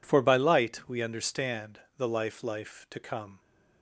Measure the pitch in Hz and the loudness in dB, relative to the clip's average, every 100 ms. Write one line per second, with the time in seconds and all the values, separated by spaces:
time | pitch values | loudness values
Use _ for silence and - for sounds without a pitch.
0 | - 147 123 131 147 156 113 - - 123 | 4 4 6 4 6 4 2 -6 -8 -6
1 | 113 113 - - 131 113 107 104 _ - | -6 -6 -6 -4 -6 -6 -10 -20 _ -6
2 | 123 113 110 - 123 107 104 - - 123 | -4 -2 -4 -6 -8 -8 -10 -18 -16 -16
3 | - 120 101 95 _ _ _ _ | -10 -10 -10 -20 _ _ _ _